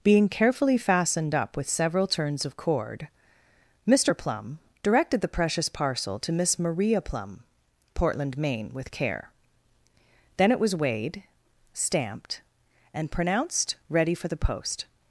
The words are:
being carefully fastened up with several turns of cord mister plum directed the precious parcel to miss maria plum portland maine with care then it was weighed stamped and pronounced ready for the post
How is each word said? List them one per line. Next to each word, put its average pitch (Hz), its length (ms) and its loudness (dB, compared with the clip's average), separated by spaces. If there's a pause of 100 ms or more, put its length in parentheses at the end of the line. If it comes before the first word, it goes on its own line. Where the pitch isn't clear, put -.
being 208 260 6
carefully 254 500 2
fastened 165 560 2
up 123 200 -2
with 143 140 -4
several 170 380 0
turns 147 360 -2
of 139 140 -6
cord 117 500 -2 (800)
mister 233 300 4
plum 113 420 -6 (240)
directed 240 400 2
the 180 60 -2
precious 165 420 -2
parcel 127 500 -4
to - 120 -4
miss 175 260 0
maria 180 440 0
plum 101 400 -10 (520)
portland 143 420 0
maine 131 380 -4
with 131 160 -10
care 95 400 -4 (1080)
then 196 140 6
it 254 80 2
was 208 160 2
weighed 139 480 -2 (480)
stamped - 680 -4 (540)
and 156 160 -4
pronounced 196 640 -2 (140)
ready 165 260 2
for 170 120 -8
the 160 100 -4
post - 500 -4 (240)